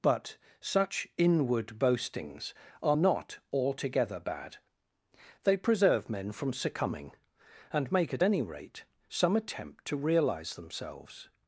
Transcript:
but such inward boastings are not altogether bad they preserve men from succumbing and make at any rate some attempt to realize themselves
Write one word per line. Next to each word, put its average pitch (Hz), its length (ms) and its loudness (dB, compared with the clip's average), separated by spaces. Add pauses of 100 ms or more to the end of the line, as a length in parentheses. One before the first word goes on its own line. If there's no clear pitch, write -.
but 123 360 0 (220)
such - 480 -2 (100)
inward 127 600 2
boastings 98 760 -2 (280)
are 147 160 2
not 156 440 0 (140)
altogether 131 680 0
bad 80 380 -8 (880)
they 196 140 4
preserve 180 520 4
men 101 240 -4
from 135 200 -4
succumbing - 600 -4 (600)
and 139 180 0
make 175 240 2
at 131 100 0
any 185 220 2
rate 80 420 -10 (240)
some 180 280 2
attempt - 500 -6
to 147 100 -2
realize 139 600 0
themselves 76 720 -12 (200)